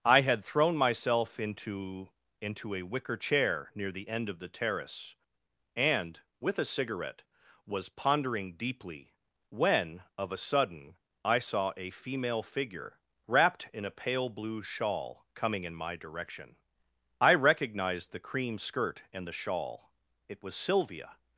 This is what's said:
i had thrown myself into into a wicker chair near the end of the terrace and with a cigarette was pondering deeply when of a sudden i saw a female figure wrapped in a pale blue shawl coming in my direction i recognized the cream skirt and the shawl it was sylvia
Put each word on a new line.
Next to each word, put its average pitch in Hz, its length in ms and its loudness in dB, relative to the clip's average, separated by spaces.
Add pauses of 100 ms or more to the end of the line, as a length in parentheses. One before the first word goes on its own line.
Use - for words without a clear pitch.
i 127 180 10
had 127 220 4
thrown 160 340 4
myself 120 600 2
into 98 680 -4 (320)
into 107 320 -6
a 92 100 -4
wicker 113 340 -4
chair 104 580 2
near 98 160 -4
the 98 180 -10
end 110 220 -2
of 87 100 -8
the 110 80 -10
terrace - 720 -4 (580)
and 120 460 0 (180)
with 185 180 -2
a 160 80 0
cigarette 104 600 -4 (420)
was 98 220 -2
pondering 123 680 0
deeply 85 560 -8 (380)
when 104 540 0 (140)
of 95 140 -4
a 92 60 -2
sudden 90 600 -2 (280)
i 117 140 4
saw 98 380 -2
a 92 140 -8
female 123 520 -4
figure 92 580 -8 (260)
wrapped 151 460 4
in 104 120 -6
a 98 60 -2
pale 127 380 -2
blue 107 340 -6
shawl 82 720 -4
coming 104 300 -2
in 85 100 -8
my 82 220 -6
direction 80 580 -10 (640)
i 147 140 10
recognized 107 800 2
the - 80 -10
cream 123 360 -4
skirt - 460 -2 (100)
and 92 140 -6
the 85 60 -8
shawl 73 580 -4 (380)
it 101 120 -10
was 95 140 -8
sylvia 156 640 0 (180)